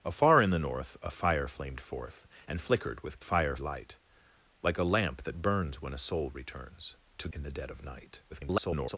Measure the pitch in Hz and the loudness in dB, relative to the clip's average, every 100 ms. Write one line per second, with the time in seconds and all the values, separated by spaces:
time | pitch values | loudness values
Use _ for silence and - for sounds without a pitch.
0 | 87 - 151 156 101 85 71 64 65 - | -6 4 8 10 8 4 2 -2 -6 -8
1 | - - 87 78 65 - 69 64 - 65 | -10 0 2 2 0 -6 -8 -10 -8 -8
2 | 62 - - - - 87 - 123 - - | -8 -14 -20 -20 -8 -6 2 2 2 -8
3 | 76 - - 87 73 64 73 65 - - | -10 -10 0 2 2 -2 -6 -8 -12 -20
4 | _ _ _ _ _ _ 87 87 87 107 | _ _ _ _ _ _ 0 2 2 4
5 | 87 - - 85 101 101 80 67 69 67 | 2 -4 -8 -2 0 2 0 -6 -8 -4
6 | - 85 69 67 65 65 64 90 - - | -2 0 -2 -6 -12 -12 -14 -12 -14 -14
7 | _ - 87 76 71 67 69 - 69 - | _ -10 -8 -6 -6 -6 -8 -10 -12 -12
8 | - - _ - - 95 95 76 64 | -16 -20 _ -10 0 0 2 0 0